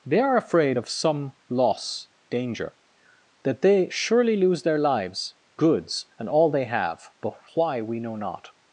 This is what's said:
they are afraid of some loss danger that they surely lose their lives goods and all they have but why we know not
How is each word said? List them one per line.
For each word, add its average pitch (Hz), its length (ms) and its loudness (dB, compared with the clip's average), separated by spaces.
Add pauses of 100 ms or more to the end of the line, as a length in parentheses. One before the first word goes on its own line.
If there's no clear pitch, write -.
they 147 140 2
are 262 180 2
afraid 143 420 2
of 113 120 -4
some 143 440 -2 (160)
loss 123 600 -2 (220)
danger 120 440 -6 (680)
that 131 180 -2
they 190 280 4
surely 226 480 2
lose 185 260 2
their 156 160 2
lives 113 560 -2 (220)
goods 151 500 0 (120)
and 110 100 -6
all 151 220 4
they 139 140 -2
have 98 460 -6 (100)
but - 180 -8 (160)
why 160 260 -2
we 113 180 -6
know 117 160 -8
not 101 360 -10 (220)